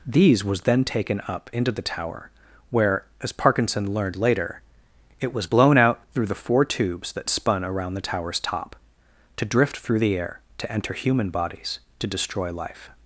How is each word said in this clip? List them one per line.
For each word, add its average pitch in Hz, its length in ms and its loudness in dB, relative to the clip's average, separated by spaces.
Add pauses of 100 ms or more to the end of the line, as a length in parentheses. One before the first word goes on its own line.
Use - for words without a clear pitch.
These 135 380 6
was 98 180 -2
then 123 220 2
taken 104 440 -2
up 92 260 -8
into 120 180 0
the 98 120 -8
tower, - 480 -8 (400)
where, 107 340 2 (160)
as 117 100 -6
Parkinson 107 640 0
learned 98 220 -4
later, 98 460 -2 (580)
it 127 140 -4
was 107 120 -4
blown 127 340 6
out 117 240 6 (140)
through 117 120 0
the 95 80 -2
four 123 300 0
tubes 92 480 -2
that - 160 -8
spun 98 360 -2
around 92 300 -4
the 95 60 -6
tower's 87 380 -6
top, - 380 -6 (600)
to - 80 -4
drift 120 320 2
through 113 240 0
the 101 180 2
air - 220 -8 (180)
to - 120 -8
enter 110 240 -4
human 127 360 0
bodies - 500 -6 (180)
to 117 80 -4
destroy 95 460 -4
life. - 380 -10 (160)